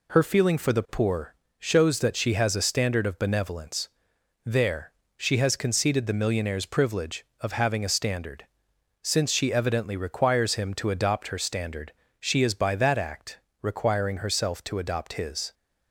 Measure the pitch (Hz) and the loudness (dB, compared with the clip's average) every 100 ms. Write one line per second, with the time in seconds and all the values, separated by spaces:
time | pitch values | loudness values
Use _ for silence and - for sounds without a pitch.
0 | _ 165 156 196 185 160 - 113 - - | _ 2 4 2 4 2 2 0 -2 0
1 | 107 87 76 _ _ _ - 165 160 139 | 0 0 -6 _ _ _ 2 4 4 4
2 | 117 - 120 110 110 101 - - 123 117 | -2 0 0 2 0 2 0 0 2 2
3 | 101 92 101 104 92 87 78 - - _ | 0 -2 0 0 -2 -8 -8 -8 -8 _
4 | _ _ _ _ 117 123 110 78 - _ | _ _ _ _ -2 2 2 0 -10 _
5 | _ _ - 120 135 - 123 110 151 139 | _ _ 0 2 2 0 -2 0 2 0
6 | 113 104 107 113 104 95 - - 135 104 | 0 0 2 0 0 -2 -2 0 2 0
7 | 80 - _ _ 113 - 117 107 98 - | -6 -10 _ _ -6 0 0 0 0 0
8 | 110 90 80 67 - _ _ _ _ _ | -2 -4 -8 -14 -20 _ _ _ _ _
9 | - 160 147 - 131 120 120 117 104 98 | 0 0 2 0 2 2 2 0 -2 -4
10 | 90 - 127 127 113 - 98 98 107 92 | -6 0 2 2 0 -2 -4 -2 -2 0
11 | 101 104 - 92 - 98 85 78 78 _ | 0 0 -4 -6 -4 -4 -6 -10 -12 _
12 | _ _ - 139 123 104 98 98 131 135 | _ _ -2 2 2 2 0 4 2 2
13 | 80 76 - - _ _ 107 - 117 104 | -4 -8 -16 -20 _ _ -6 0 0 2
14 | 98 95 107 - 101 87 - 101 87 85 | 0 -2 -4 -2 -2 -4 -6 -4 -2 -4
15 | - - 78 - - _ _ _ _ | -6 -6 -6 -6 -10 _ _ _ _